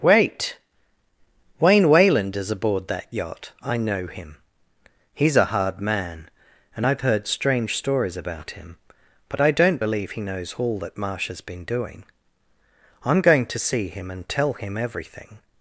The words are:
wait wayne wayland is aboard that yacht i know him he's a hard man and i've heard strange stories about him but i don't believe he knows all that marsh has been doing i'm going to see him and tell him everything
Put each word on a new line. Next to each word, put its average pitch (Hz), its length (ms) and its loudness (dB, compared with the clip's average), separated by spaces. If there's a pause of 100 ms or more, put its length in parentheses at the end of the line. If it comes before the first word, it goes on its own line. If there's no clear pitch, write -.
wait 175 540 2 (1000)
wayne 190 280 6
wayland 147 480 4
is 98 140 -4
aboard 98 380 -2
that 92 240 -4
yacht 90 400 -6 (100)
i 120 160 -2
know 101 300 -2
him 76 300 -14 (760)
he's 147 240 2
a 104 80 6
hard 95 340 -2
man 92 480 -4 (480)
and 113 120 -2
i've 135 160 0
heard 113 260 0
strange 123 480 -2
stories 120 400 -2
about 82 360 -8
him 82 260 -16 (500)
but - 140 -2
i 151 100 6
don't 165 300 4
believe 107 320 -2
he 113 100 -8
knows 95 380 -6
all 117 220 -2
that 87 180 -8
marsh 98 300 -4
has 90 120 -10
been 90 240 -12
doing 113 400 -6 (1000)
i'm 170 180 4
going 143 240 6
to - 120 -6
see 104 300 -2
him 92 220 -10
and 92 180 -10
tell 143 240 0
him 101 240 -6
everything - 600 -8 (220)